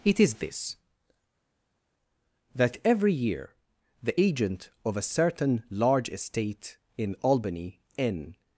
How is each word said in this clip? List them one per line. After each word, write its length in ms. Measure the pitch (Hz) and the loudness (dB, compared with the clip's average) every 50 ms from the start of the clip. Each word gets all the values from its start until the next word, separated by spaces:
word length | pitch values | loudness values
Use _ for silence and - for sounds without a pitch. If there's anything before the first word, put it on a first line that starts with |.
| _ | _
It 160 | 202 196 - | 2 4 6
is 160 | 214 147 110 | 4 4 4
this: 420 | - 78 73 - - - - - _ _ _ _ _ _ _ _ _ _ _ _ _ _ _ _ _ _ _ _ _ _ _ _ _ _ _ _ _ _ _ _ _ _ _ _ | -4 -8 -8 -8 -10 -12 -12 -14 _ _ _ _ _ _ _ _ _ _ _ _ _ _ _ _ _ _ _ _ _ _ _ _ _ _ _ _ _ _ _ _ _ _ _ _
That 240 | 127 123 120 - - - | 2 2 2 2 0 2
every 280 | 226 240 208 202 208 180 | 2 2 4 4 2 2
year 420 | 135 120 110 85 67 65 - _ _ _ _ _ _ _ _ _ _ - | 2 0 -2 -2 -4 -8 -14 _ _ _ _ _ _ _ _ _ _ -4
the 180 | 110 - - | -2 2 4
agent 520 | 190 202 156 123 110 95 95 92 - - _ _ _ | 2 2 2 2 0 0 -2 -6 -10 -20 _ _ _
of 120 | 110 98 | -4 -4
a 60 | 104 | -4
certain 600 | - - - - 165 170 165 - 143 139 127 113 - _ | -6 -4 0 0 0 0 0 0 0 0 0 0 -2 _
large 380 | 98 101 113 127 139 135 117 - | -2 0 2 2 2 2 0 -4
estate 720 | - - - - - 113 107 104 104 _ - - - _ _ _ _ | -10 -10 -12 -6 -4 -4 -4 -4 -6 _ -14 -20 -20 _ _ _ _
in 180 | - 110 98 95 _ | -6 -6 -6 -4 _
Albany, 600 | - 131 139 127 107 98 87 85 87 90 - _ _ _ _ | 2 2 2 2 0 -4 -6 -6 -8 -10 -12 _ _ _ _
N. 420 | - 135 117 98 82 71 85 92 _ _ _ _ | -2 -2 -2 -2 -4 -8 -12 -16 _ _ _ _